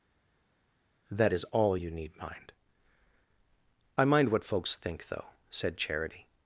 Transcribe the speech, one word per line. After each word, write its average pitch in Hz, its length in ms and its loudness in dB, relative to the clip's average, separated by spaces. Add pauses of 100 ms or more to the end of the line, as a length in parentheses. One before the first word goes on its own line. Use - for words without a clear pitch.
(1080)
That 104 220 4
is 87 120 0
all 107 320 2
you 87 160 -4
need 80 280 -10
mind." - 360 -14 (1400)
"I 135 80 6
mind 143 240 4
what 104 120 2
folks - 320 -2
think, - 340 -8
though," - 180 -10 (240)
said 85 260 -4
Charity. - 520 -6 (180)